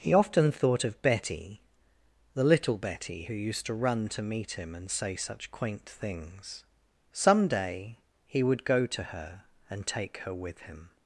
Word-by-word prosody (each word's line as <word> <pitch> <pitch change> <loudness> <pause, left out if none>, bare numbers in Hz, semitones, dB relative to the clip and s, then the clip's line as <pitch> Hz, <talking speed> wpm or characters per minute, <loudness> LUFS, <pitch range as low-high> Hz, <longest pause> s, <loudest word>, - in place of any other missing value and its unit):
He - - +4
often 190 -6 +6
thought 125 -3 +2
of 115 -2 -3
Betty, 105 -2 0 0.7
the 130 - 0
little 140 -7 +5
Betty 85 -2 -7
who 115 - -8
used 105 0 -4
to 115 - -2
run 115 -1 0
to 110 - -4
meet 110 -1 -5
him 85 -1 -9
and 90 +2 -12
say 95 -1 -2
such - - -6
quaint 105 -4 -6
things; 95 -1 -10 0.5
some 195 0 +6
day 95 - -3 0.3
he 135 -3 0
would 130 -1 +2
go 125 -1 +4
to - - -4
her - - -12 0.3
and 100 0 -8
take 100 -4 -4
her 95 - -7
with 90 -1 -9
him. 80 +2 -17
110 Hz, 175 wpm, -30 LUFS, 95-125 Hz, 0.7 s, often